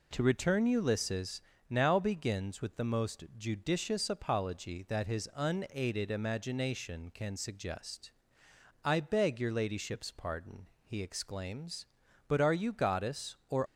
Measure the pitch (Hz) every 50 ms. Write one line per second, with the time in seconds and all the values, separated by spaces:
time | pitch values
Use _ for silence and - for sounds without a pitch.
0 | _ _ - - 123 127 123 - - 175 185 208 226 240 247 233 190 131 110 -
1 | - - 98 92 92 92 - - - _ _ _ _ _ 120 123 131 151 175 196
2 | 185 214 208 160 - 120 104 95 95 101 98 - - 110 _ - 117 117 117 113
3 | 113 107 - - 82 - 131 113 107 117 110 101 98 156 175 175 - - 214 196
4 | - - 202 - - - 127 104 95 92 90 - - 92 87 87 95 - 110 107
5 | 104 98 113 110 98 - - 139 143 156 170 190 196 - - 139 131 123 107 104
6 | 104 98 107 104 107 110 113 113 - 127 127 131 131 131 127 - - - 87 82
7 | 82 87 _ - 107 104 98 95 - - 98 98 - 90 82 - - - - -
8 | - - _ _ _ _ _ _ - - - - - - _ _ _ 143 151 165
9 | 156 - 214 214 208 170 120 110 120 117 113 113 110 104 107 101 - - 104 -
10 | - - - - - 90 82 85 87 92 92 - 95 - _ _ _ _ 120 104
11 | 95 87 - - - - 101 95 92 92 104 131 160 170 - - - _ _ _
12 | _ _ _ _ _ _ 147 143 147 151 165 175 202 240 214 - 135 101 95 92
13 | 98 117 147 - - - - _ _ _ 139 131 131 - _